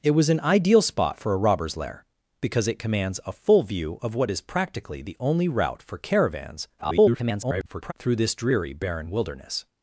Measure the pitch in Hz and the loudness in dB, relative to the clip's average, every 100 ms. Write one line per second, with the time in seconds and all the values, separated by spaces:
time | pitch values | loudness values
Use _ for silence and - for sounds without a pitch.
0 | 147 151 156 160 147 202 180 226 - - | 4 4 4 2 2 2 6 4 4 0
1 | 78 - 110 95 107 90 80 80 71 - | -2 -2 -2 2 2 2 -2 -6 -8 -10
2 | _ _ _ _ 123 120 107 - 110 104 | _ _ _ _ -2 0 -2 -4 -2 0
3 | 95 92 - - - 208 101 95 78 87 | -2 -4 -10 -4 4 4 4 -4 -4 -4
4 | 117 113 120 92 - 180 190 - - 71 | -6 -2 -2 -2 -4 -4 -4 -8 -10 -10
5 | 73 - 127 170 180 120 73 62 - - | -10 -4 -2 0 0 0 -2 -4 -12 -14
6 | - 202 131 76 67 78 - _ - - | -2 2 2 -2 -10 -12 -14 _ -2 4
7 | 214 120 120 104 120 95 - 82 - - | 4 4 -2 -2 -2 -4 -6 -12 -12 -6
8 | 120 113 110 - 117 120 76 71 95 82 | -2 0 0 0 0 0 -2 -6 -6 -6
9 | 80 104 92 67 67 - - _ | -4 -4 -4 -8 -10 -12 -12 _